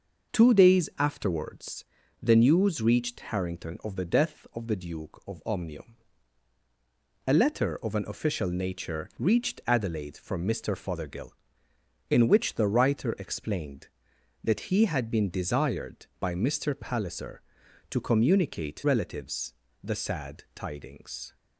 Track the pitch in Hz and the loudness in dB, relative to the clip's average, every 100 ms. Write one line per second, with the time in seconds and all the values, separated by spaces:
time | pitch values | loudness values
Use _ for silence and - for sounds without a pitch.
0 | _ _ _ - 240 196 185 185 - - | _ _ _ 4 6 8 8 6 0 0
1 | 147 - 95 80 73 - - - - _ | -2 0 -2 -2 -4 -10 -14 -14 -16 _
2 | _ _ 107 113 120 170 202 151 113 120 | _ _ 4 6 6 6 2 2 2 2
3 | 120 - - 104 87 85 85 85 110 95 | 0 -12 -6 -4 -2 -4 -8 -8 -6 -6
4 | 90 123 170 - - 120 113 101 87 82 | 0 0 0 -4 -12 -10 -4 -4 -4 -8
5 | 78 - - 90 - 95 82 73 - - | -8 -14 -14 -10 -4 -4 -4 -10 -16 -20
6 | _ _ _ _ _ _ _ _ _ _ | _ _ _ _ _ _ _ _ _ _
7 | _ _ - 147 285 - 95 76 110 104 | _ _ 2 2 2 0 -4 -2 -4 -4
8 | - - 156 - 92 90 92 92 - 80 | -4 -4 -4 -2 -2 0 -2 -6 -6 -6
9 | 85 - 135 240 - - - 120 101 80 | -8 -4 2 2 0 -6 0 0 0 -4
10 | 73 - - 90 92 113 - 95 - 85 | -8 -12 -6 -2 -2 -2 -2 -4 -4 -6
11 | 76 71 65 _ _ _ _ _ _ _ | -6 -10 -12 _ _ _ _ _ _ _
12 | _ 123 120 214 - - 104 110 131 - | _ 4 6 4 2 -2 2 4 2 0
13 | 120 - - - - 95 76 69 - _ | -4 -6 -8 -8 -4 -4 -4 -12 -18 _
14 | _ _ _ _ - 107 - 190 214 151 | _ _ _ _ -2 -2 0 2 2 0
15 | 113 113 101 92 87 123 147 87 65 - | 0 0 0 -2 0 0 0 -2 -6 -12
16 | - _ 90 87 139 - - 135 - 120 | -20 _ -4 0 -2 -2 -4 -6 -4 -4
17 | 90 - 64 53 _ _ _ - _ 120 | -4 -6 -12 -12 _ _ _ -20 _ -6
18 | - 110 123 196 156 - 76 - 143 127 | 2 4 4 4 2 -4 -8 -4 0 0
19 | 87 80 67 - - _ _ _ 101 107 | -2 -8 -10 -10 -12 _ _ _ -6 -6
20 | - 82 71 78 _ - 87 73 67 71 | -4 -6 -8 -14 _ -12 -10 -10 -12 -16
21 | - - - _ _ | -16 -14 -16 _ _